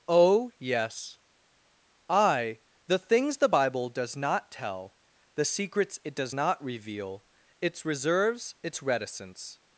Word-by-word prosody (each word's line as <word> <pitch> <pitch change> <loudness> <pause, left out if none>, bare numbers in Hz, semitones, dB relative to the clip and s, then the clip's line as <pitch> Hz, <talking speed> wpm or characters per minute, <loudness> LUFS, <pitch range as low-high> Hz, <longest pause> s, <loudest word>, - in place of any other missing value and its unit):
Oh, 185 +8 +7
yes 115 -4 -3 0.9
I 165 - +3 0.3
the 185 +1 +4
things 240 +10 +2
the 275 -2 +5
Bible 130 - +2
does 125 0 -5
not 140 0 -1
tell, 95 0 -9 0.4
the 150 - +1
secrets 200 +5 -1
it 150 -2 -8
does 135 -2 -4
not 145 +4 0
reveal, 105 -6 -9 0.4
its 170 -2 -3
reserves, 175 - +1
its 165 -2 -6
reticence! 100 -7 -5
145 Hz, 125 wpm, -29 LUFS, 120-185 Hz, 0.9 s, Oh